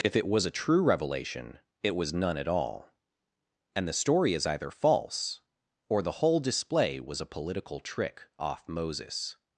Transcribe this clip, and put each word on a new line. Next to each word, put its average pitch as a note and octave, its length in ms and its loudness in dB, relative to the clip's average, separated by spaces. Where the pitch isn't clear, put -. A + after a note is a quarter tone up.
If G#2 120 2
it G#2 120 4
was G2+ 200 2
a D#2+ 40 -2
true E3 300 2
revelation, C#2 760 0
it G2+ 120 2
was E2 160 0
none F2 260 2
at C#2+ 100 -4
all, C#2 420 -2
and F#2+ 120 0
the D#2+ 60 -4
story D3 400 2
is D#2+ 140 -2
either D2 240 -4
false, - 720 0
or G#2 120 2
the F2 120 -2
whole E3 160 4
display B2 640 0
was C#2+ 200 -8
a D#2 40 -4
political D#2+ 560 -6
trick - 420 -6
off D2 300 -6
Moses. E2 680 -6